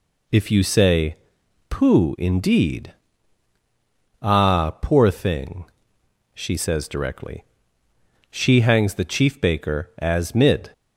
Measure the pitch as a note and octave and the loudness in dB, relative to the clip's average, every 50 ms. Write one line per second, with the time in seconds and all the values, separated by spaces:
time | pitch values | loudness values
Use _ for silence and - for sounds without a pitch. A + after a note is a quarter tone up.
0 | _ _ _ _ _ _ - A2 - - A2 G2+ F#2 - - A2+ G2+ F#2 E2+ E2 | _ _ _ _ _ _ 0 0 2 2 0 2 2 2 2 2 4 4 4 2
1 | D#2 D2+ D2+ _ _ _ _ _ _ _ _ _ _ _ - - C4+ C#4 A3+ C3 | 0 -4 -8 _ _ _ _ _ _ _ _ _ _ _ -4 0 2 4 4 4
2 | F2 D2 - - E2+ F2+ F#2 F#2 - F#3+ A#3+ G#3+ G#2+ D2+ B1+ A#1 - - _ _ | 2 0 -2 -4 -2 -2 -2 0 0 0 0 0 0 -2 -4 -8 -14 -18 _ _
3 | _ _ _ _ _ _ _ _ _ _ _ _ _ _ _ _ _ _ _ _ | _ _ _ _ _ _ _ _ _ _ _ _ _ _ _ _ _ _ _ _
4 | _ _ _ _ - G#2 G2+ G2+ G2 F#2+ F#2 F2 D#2+ D#2+ - _ - - D3 C#3+ | _ _ _ _ -2 0 2 4 4 4 2 2 0 -2 -4 _ -4 2 4 4
5 | A#2+ G2+ - - - G2 E2 C#2 C2+ C#2+ - F#2 E2+ _ _ _ _ _ _ _ | 4 4 2 0 -4 -4 -4 -4 -6 -10 -14 -16 -16 _ _ _ _ _ _ _
6 | _ _ _ _ _ _ _ - - - F2+ E2+ - - E2 D2+ D2 - - C#2+ | _ _ _ _ _ _ _ -14 -6 -6 -6 -4 -4 -4 -4 -4 -6 -8 -8 -6
7 | C#2 C2 - - - C#2+ C#2+ - _ _ _ _ _ _ _ _ _ _ _ _ | -6 -6 -8 -10 -14 -14 -14 -16 _ _ _ _ _ _ _ _ _ _ _ _
8 | _ _ _ _ _ _ - - - - C3 B2 A2+ B2+ A#2 A2 G#2+ G2+ - - | _ _ _ _ _ _ -10 -4 2 4 4 4 4 4 2 2 2 0 -2 -4
9 | F#2 - - - C3+ C#3 - _ - F2+ D#2+ D2 - D#2+ D2+ D2 D2+ _ _ - | -6 -6 -2 0 0 -2 0 _ -2 -2 -2 -2 -4 -6 -6 -6 -8 _ _ -8
10 | D#2+ E2 E2+ F2 E2+ - - A2+ C3+ C#3 F2+ - - - _ _ _ _ _ | -4 -2 -2 -2 -4 -2 0 2 2 2 2 -2 -6 -14 _ _ _ _ _